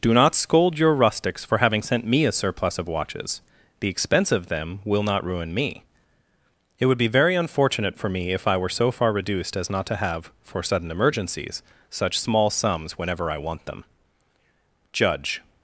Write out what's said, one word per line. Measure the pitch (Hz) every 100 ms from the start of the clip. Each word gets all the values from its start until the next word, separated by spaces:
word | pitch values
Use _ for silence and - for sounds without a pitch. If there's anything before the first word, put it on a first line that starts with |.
Do | 120
not | 117 147
scold | - - 160 180 151
your | 160
rustics | 147 110 - 95 -
for | - 110
having | 117 107
sent | - 120 110
me | 135
a | 139
surplus | - 98 - 92 -
of | 85
watches. | 80 76 - - - _ _ _ _
The | 104
expense | 92 - 147 -
of | 104 87
them | 80 80 95
will | 104 104
not | 104 101
ruin | 90 90 82
me. | 92 139 - _ _ _ _ _ _ _ _ _ _
It | 131
would | 123
be | 117
very | 123 165
unfortunate | 180 170 - 135 - 101
for | - 107
me | 92 90
if | 92 -
I | 95
were | 92
so | - 120
far | - 117
reduced | 104 98 95 85
as | 98 87
not | 98 95
to | 98
have, | 98 82 - _
for | - -
sudden | - 92 82
emergencies, | 82 131 123 90 - 73 - _ _ _
such | - 92 -
small | - 110 107
sums | - 110 85 80 -
whenever | 87 87 82
I | 76
want | 78 78 -
them. | - - _ _ _ _ _ _ _ _ _ _
Judge | - 101 73 69 - _ _